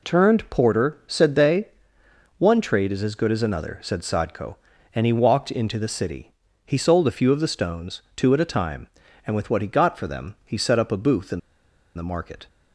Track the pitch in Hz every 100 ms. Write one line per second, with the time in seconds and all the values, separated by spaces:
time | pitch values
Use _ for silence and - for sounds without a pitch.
0 | - 175 196 220 - - 120 107 139 -
1 | _ - 156 139 147 175 214 _ _ _
2 | _ _ _ _ 185 233 - 104 98 98
3 | 107 107 110 110 113 87 78 - - 95
4 | - 87 80 - - - _ _ _ 117
5 | 117 117 117 135 - 127 110 113 107 -
6 | 92 69 - _ _ _ _ 139 - 175
7 | 143 - 127 143 156 - 87 82 90 -
8 | _ - 131 139 165 - 85 67 58 _
9 | _ _ - 107 - 107 101 139 170 -
10 | 90 67 73 - _ 110 - 117 113 98
11 | 127 113 - 90 _ _ _ _ _ 85
12 | 85 87 - 76 - _ _